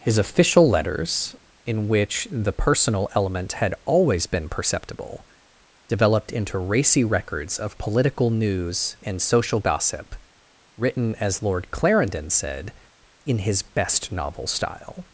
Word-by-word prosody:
His 115 -2 +1
official 170 - +6
letters, 115 - -1 0.3
in 110 -3 -3
which 105 -1 +1
the 105 -6 -2
personal 105 -6 +2
element 95 -2 -2
had - - -2
always 165 - +3
been 85 -4 -4
perceptible, - - -5 0.6
developed 110 0 +2
into 105 -4 -4
racy 125 +9 +4
records 110 -2 -3
of - - -8
political 125 +2 +1
news 95 -5 -1
and 95 -3 -7
social 115 +4 +2
gossip, 105 - -1 0.6
written, 120 -1 -1
as 100 -1 -1
Lord 95 -3 -3
Clarendon - - +1
said, - - -1 0.5
"in 120 -4 -1
his 100 -1 0
best 100 -2 -1
novel - - -7
style." - - -5
110 Hz, 125 wpm, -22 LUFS, 100-120 Hz, 0.6 s, official